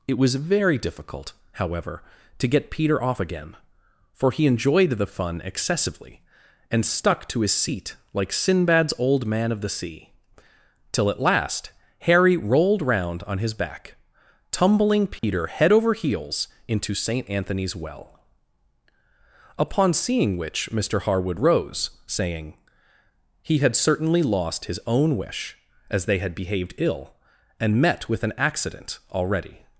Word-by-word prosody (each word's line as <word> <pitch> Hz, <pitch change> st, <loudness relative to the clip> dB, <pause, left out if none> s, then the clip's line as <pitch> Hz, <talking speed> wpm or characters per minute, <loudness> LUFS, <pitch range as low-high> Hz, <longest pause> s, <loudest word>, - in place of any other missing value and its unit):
It 135 Hz, -, 0 dB
was 130 Hz, -1 st, +4 dB
very 180 Hz, +3 st, +2 dB
difficult, 115 Hz, -, -9 dB, 0.2 s
however, 85 Hz, -2 st, -6 dB, 0.4 s
to -, -, +1 dB
get 145 Hz, +3 st, +1 dB
Peter 155 Hz, -3 st, +1 dB
off 125 Hz, -3 st, -1 dB
again, 95 Hz, -4 st, -7 dB, 0.6 s
for 130 Hz, 0 st, +2 dB
he 155 Hz, +1 st, +2 dB
enjoyed 140 Hz, +9 st, +4 dB
the 105 Hz, -5 st, -1 dB
fun 85 Hz, -3 st, -6 dB
excessively, -, -, -3 dB, 0.5 s
and 115 Hz, -2 st, +2 dB
stuck -, -, +1 dB
to -, -, -2 dB
his -, -, +3 dB
seat -, -, -1 dB, 0.2 s
like 100 Hz, -1 st, -2 dB
Sinbad's 170 Hz, -4 st, +4 dB
old 130 Hz, 0 st, +1 dB
man 110 Hz, +1 st, -1 dB
of 110 Hz, -3 st, -4 dB
the 105 Hz, -, -4 dB
sea, 85 Hz, -4 st, -8 dB, 0.8 s
till -, -, +2 dB
at -, -, -7 dB
last -, -, +1 dB, 0.3 s
Harry 180 Hz, +1 st, +6 dB
rolled 170 Hz, -, +3 dB
round 95 Hz, -, -1 dB
on 100 Hz, -2 st, -5 dB
his 110 Hz, +1 st, -2 dB
back, -, -, -8 dB, 0.6 s
tumbling 210 Hz, +2 st, +4 dB
Peter 90 Hz, -, -3 dB
head 160 Hz, -, +4 dB
over 225 Hz, +1 st, +5 dB
heels 80 Hz, -, -3 dB, 0.2 s
into 105 Hz, -2 st, -2 dB
Saint 115 Hz, +5 st, -2 dB
Anthony's 95 Hz, -1 st, -3 dB
Well, 80 Hz, -4 st, -13 dB, 1.4 s
upon 190 Hz, -3 st, +2 dB
seeing 235 Hz, -, +1 dB
which, 80 Hz, -3 st, -4 dB
Mister 105 Hz, -3 st, -1 dB
Harwood 95 Hz, -3 st, -1 dB
rose, -, -, +2 dB
saying, 80 Hz, -3 st, -5 dB, 0.8 s
he 155 Hz, -2 st, +1 dB
had 135 Hz, -5 st, +4 dB
certainly 160 Hz, +2 st, +3 dB
lost 90 Hz, -, -1 dB
his -, -, -6 dB
own 140 Hz, +5 st, +3 dB
wish, -, -, -7 dB, 0.3 s
as 95 Hz, -2 st, -2 dB
they 100 Hz, -2 st, +2 dB
had 95 Hz, -2 st, -5 dB
behaved 95 Hz, 0 st, -5 dB
ill, -, -, -3 dB, 0.5 s
and 110 Hz, +1 st, +2 dB
met 170 Hz, -6 st, +2 dB
with 115 Hz, -, -2 dB
an 110 Hz, -, -2 dB
accident -, -, -2 dB
already. 95 Hz, 0 st, -4 dB
115 Hz, 145 wpm, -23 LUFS, 95-155 Hz, 1.4 s, Harry